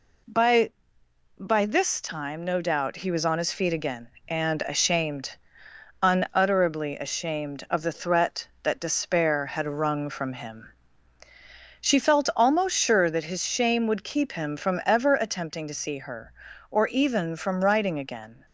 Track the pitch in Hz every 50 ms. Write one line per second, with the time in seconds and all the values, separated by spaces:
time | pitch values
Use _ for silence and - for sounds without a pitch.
0 | _ _ _ _ _ - 214 226 233 240 240 233 220 - _ _ _ _ _ _
1 | _ _ _ _ _ _ _ _ 190 180 226 214 202 208 220 339 381 - - -
2 | - - 175 156 147 143 151 165 170 180 180 180 170 175 156 147 139 131 - -
3 | - 190 170 160 147 170 160 165 170 170 - - 190 175 165 156 156 143 127 117
4 | 120 123 _ - _ - 165 160 160 160 160 151 - - 147 - - - 175 170
5 | 160 151 143 139 131 - - _ _ _ _ - - - - - - - - _
6 | - 185 185 185 180 - - 190 190 190 202 190 180 170 156 156 151 147 143 -
7 | 143 - - - - 165 156 151 151 143 143 139 - _ - 165 156 165 156 -
8 | - 175 175 170 170 - _ - - _ _ _ - 156 - - - 160 - -
9 | - _ 185 170 165 156 151 143 139 139 - 160 151 147 143 147 156 151 151 147
10 | 147 147 - - 143 131 127 127 131 113 110 110 - - _ _ _ _ _ _
11 | _ _ _ _ - - - - - - - - - - - _ - - - 277
12 | - - 302 294 277 - - - 233 262 294 339 381 381 - - - - 226 196
13 | 175 165 156 165 160 160 185 175 - - - - 240 233 233 233 226 220 220 190
14 | _ - - 294 285 - - 170 156 147 151 147 - 190 185 175 - - 214 240
15 | 247 285 277 - - 214 - 185 170 156 - 165 156 147 143 - - 156 143 139
16 | - 139 123 113 113 - - - - - - - - _ - 214 214 - - 262
17 | 285 285 240 208 170 165 165 160 - 196 185 185 185 202 208 220 208 190 160 147
18 | 135 - 127 113 110 110 113 - _ _